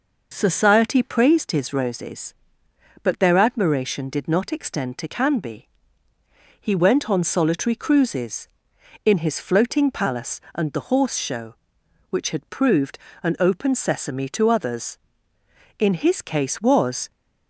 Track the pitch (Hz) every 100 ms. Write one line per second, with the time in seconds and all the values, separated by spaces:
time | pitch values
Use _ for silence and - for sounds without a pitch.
0 | _ _ _ - 196 - 208 214 226 262
1 | - - 254 320 - 156 127 139 127 117
2 | - - - _ _ _ _ _ _ -
3 | 196 - 180 180 226 240 180 143 127 -
4 | 131 147 147 165 196 311 - 151 127 123
5 | 156 - 269 269 127 107 _ _ _ _
6 | _ _ _ _ _ _ - 190 180 269
7 | - 185 170 185 160 165 240 233 - 294
8 | 262 135 117 - - _ _ _ _ -
9 | - 190 160 - - 185 240 294 285 -
10 | 196 123 - - - - 156 135 - 262
11 | 262 - - 120 113 - _ _ _ _
12 | _ 185 - 156 _ - 269 170 135 -
13 | - - 170 160 180 185 277 254 - 147
14 | - 131 135 - 220 226 127 120 - -
15 | _ _ _ _ _ _ _ _ 202 170
16 | 320 - - 156 135 - 226 269 127 131
17 | - _ _ _